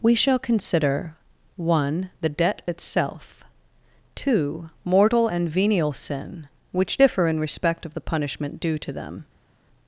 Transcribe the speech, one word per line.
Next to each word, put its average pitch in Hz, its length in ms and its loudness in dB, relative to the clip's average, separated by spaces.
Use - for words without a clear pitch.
We 233 120 6
shall 254 240 2
consider 160 720 0
(one) 165 520 0
the 160 80 0
debt 170 380 -2
itself; - 680 -4
(two) 165 560 -2
mortal 214 440 4
and 175 240 0
venial 180 420 2
sin, 147 560 -8
which 185 300 0
differ 196 300 4
in 160 120 0
respect 165 460 -2
of 151 80 -12
the 156 80 -6
punishment 147 580 -4
due 160 200 -2
to - 120 -8
them. 147 320 -10